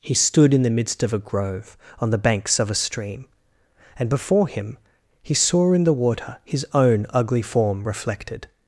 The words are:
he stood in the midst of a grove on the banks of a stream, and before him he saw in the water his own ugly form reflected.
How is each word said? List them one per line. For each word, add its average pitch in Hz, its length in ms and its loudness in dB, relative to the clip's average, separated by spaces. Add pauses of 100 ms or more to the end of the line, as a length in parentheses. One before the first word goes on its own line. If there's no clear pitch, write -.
he 131 120 -4
stood - 360 4
in 135 120 4
the 123 60 2
midst 113 340 -2
of 113 100 -2
a 107 60 -2
grove 98 580 -6 (220)
on 117 100 0
the 110 80 2
banks 104 420 0
of 107 120 -2
a 104 40 -2
stream, 104 500 -8 (760)
and 120 100 -2
before 185 380 2
him 104 300 -8 (440)
he - 140 -4
saw 180 380 2
in 175 100 4
the 165 100 4
water 123 500 -2
his 143 300 -6
own 120 380 4
ugly 120 320 0
form 104 420 0
reflected. 110 640 -8 (220)